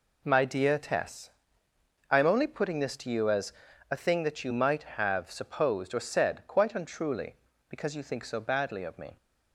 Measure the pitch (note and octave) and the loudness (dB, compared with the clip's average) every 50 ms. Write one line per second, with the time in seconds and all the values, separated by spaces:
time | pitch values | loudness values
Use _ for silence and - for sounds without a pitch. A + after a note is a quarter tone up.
0 | _ _ _ _ _ D3 C3+ C3 C3+ C3 - C3+ C3+ C#3+ D3 C#3+ - - - F#2 | _ _ _ _ _ 4 4 4 4 4 2 2 4 4 2 2 0 -2 -2 -2
1 | - - - - - - _ _ _ _ _ _ _ _ _ _ _ _ _ _ | -2 -4 -12 -18 -18 -20 _ _ _ _ _ _ _ _ _ _ _ _ _ _
2 | _ _ C#3 C#3 C#3+ D#3+ G3 B3 D4+ D4 - - G#3 F#3+ E3 D3 C#3 C3 - - | _ _ 4 6 6 6 4 2 0 -2 -2 -4 -2 -2 0 -2 -2 -4 -4 -8
3 | - B2+ A#2 A2+ A2 G#2+ G#2+ G2+ G2 - - - - - - _ - _ C#3 - | -4 -2 0 2 2 4 2 2 0 -4 -12 -18 -20 -20 -20 _ -6 _ -6 -2
4 | - F3+ F3 E3+ D#3+ D3+ D3 - - C3 A#2 A#2+ B2+ C#3 D3+ D3+ - - - - | 2 2 2 2 0 -2 -4 -4 -4 -4 0 2 2 2 2 0 -4 -12 -4 0
5 | G#2+ G2+ F#2+ F#2 F2 - - - C3 - - - D#3+ C#3 A2 F#2 F#2 - - A#2 | 0 2 2 0 -2 -6 -12 -12 -12 -12 -2 0 2 2 2 0 -4 -4 -6 -6
6 | - - - F3+ D3 F#2+ E2 - - - - F#3+ G#3 A3+ - G3 E3 - - - | -6 -2 2 2 2 2 0 -4 -12 0 2 2 2 2 0 -8 -8 -8 -6 -4
7 | E3 D3+ C3 F#2+ F2 - - _ _ _ _ _ _ _ - - - D3+ D3 D3+ | -2 -2 -2 -2 -4 -8 -10 _ _ _ _ _ _ _ -12 -6 -6 -6 -6 -6
8 | C3+ - C#3 A#2 - - - A2+ G#2 - C3 C#3 C#3 - G#2+ F#2+ F2+ E2 - - | -8 -6 -8 -8 -6 -6 -8 -6 -2 -2 -2 -2 -2 -4 -6 -6 -8 -8 -8 -10
9 | - - - _ _ _ _ _ _ _ | -14 -14 -14 _ _ _ _ _ _ _